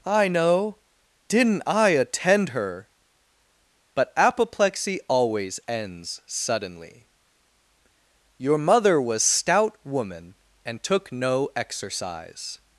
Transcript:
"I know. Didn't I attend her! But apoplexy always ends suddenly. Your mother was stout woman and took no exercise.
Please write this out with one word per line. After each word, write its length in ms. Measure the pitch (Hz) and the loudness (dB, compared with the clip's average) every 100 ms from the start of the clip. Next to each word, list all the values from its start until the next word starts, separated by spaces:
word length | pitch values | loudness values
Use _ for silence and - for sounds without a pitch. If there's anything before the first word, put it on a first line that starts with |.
"I 220 | 185 214 196 | 0 2 2
know. 520 | 175 170 180 208 196 _ _ _ _ _ | 2 4 2 0 -8 _ _ _ _ _
Didn't 340 | 214 240 190 - | 4 4 2 0
I 240 | 196 214 | 2 4
attend 600 | 151 120 - 175 202 180 | 4 2 -2 2 2 2
her! 380 | 123 98 90 107 _ _ _ _ _ _ _ _ _ _ | -4 -6 -8 -16 _ _ _ _ _ _ _ _ _ _
But 200 | - 127 - | -4 -2 4
apoplexy 840 | 214 247 226 - 196 - - 190 - | 2 2 -4 0 0 0 -6 -6 0
always 520 | 127 120 107 95 - - | 2 2 0 -6 -10 -8
ends 540 | 117 104 87 87 - - | -6 -6 -12 -14 -16 -12
suddenly. 800 | - - 113 95 87 82 120 _ _ _ _ _ _ _ _ _ _ _ _ _ _ | -10 -4 -4 -6 -14 -20 -20 _ _ _ _ _ _ _ _ _ _ _ _ _ _
Your 200 | 131 151 | 0 0
mother 440 | 156 233 202 160 | 4 4 6 2
was 200 | 120 110 | 2 0
stout 540 | - - - 185 220 _ | 0 0 2 2 0 _
woman 520 | 143 139 104 85 85 _ _ _ | -6 -6 -6 -12 -18 _ _ _
and 180 | - 117 | -14 -12
took 300 | - 190 196 | -2 -2 -2
no 380 | 123 127 131 143 - | -4 -2 0 -2 -6
exercise. 1040 | 113 - 101 - 95 82 85 87 - - _ | -8 -10 -10 -8 -8 -10 -14 -16 -16 -18 _